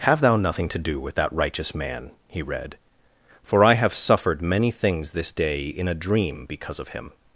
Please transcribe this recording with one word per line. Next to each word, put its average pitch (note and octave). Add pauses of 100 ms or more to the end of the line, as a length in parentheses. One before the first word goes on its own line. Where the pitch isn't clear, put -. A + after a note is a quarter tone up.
"Have D3+
thou B2
nothing F2
to -
do D#2
with C2+
that D#2
righteous D2+
man," A#2 (180)
he -
read, C#2 (680)
"for G2+
I A2+
have A2+
suffered F2
many G2
things E2
this E2
day D2
in F2+
a F2
dream E2
because -
of D2
him." - (240)